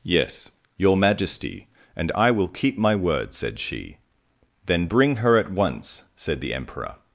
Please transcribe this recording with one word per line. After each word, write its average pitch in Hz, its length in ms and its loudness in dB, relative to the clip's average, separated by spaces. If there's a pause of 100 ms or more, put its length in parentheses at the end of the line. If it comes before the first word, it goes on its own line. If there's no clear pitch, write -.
"Yes, 85 480 0 (260)
your 95 200 4
Majesty, 98 680 0 (280)
and - 200 -2
I 117 160 4
will 101 160 2
keep 135 300 -2
my 107 180 2
word," 82 400 -2
said 53 240 -4
she. 50 400 -10 (640)
"Then 87 220 0
bring 127 320 2
her 117 200 4
at 104 140 2
once," 92 540 -2 (100)
said 73 300 -4
the 64 100 -4
emperor. 62 440 -8 (200)